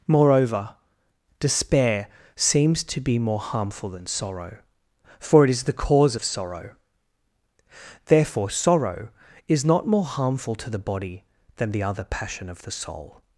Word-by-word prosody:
Moreover, 130 - +4 0.6
despair 125 -7 +1 0.3
seems 155 +2 +3
to 155 - -6
be 125 -3 0
more 110 -2 -2
harmful 105 -1 -6
than 90 -1 -15
sorrow; 90 -2 -6 0.6
for 155 -2 +7
it 135 - +4
is 125 -1 0
the 145 - -2
cause 145 -3 +3
of 115 - -6
sorrow. 90 -3 -6 1.3
Therefore 150 -11 +3
sorrow 170 -10 +1 0.4
is 155 -3 +1
not 165 +6 +3
more 210 -3 +2
harmful 130 -4 -3
to 120 - -11
the 110 - -5
body 95 -1 -8 0.3
than 120 -4 -3
the 105 -1 -3
other 100 0 -5
passion 90 - -8
of 85 -1 -15
the - - -14
soul. - - -10
120 Hz, 145 wpm, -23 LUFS, 100-145 Hz, 1.3 s, for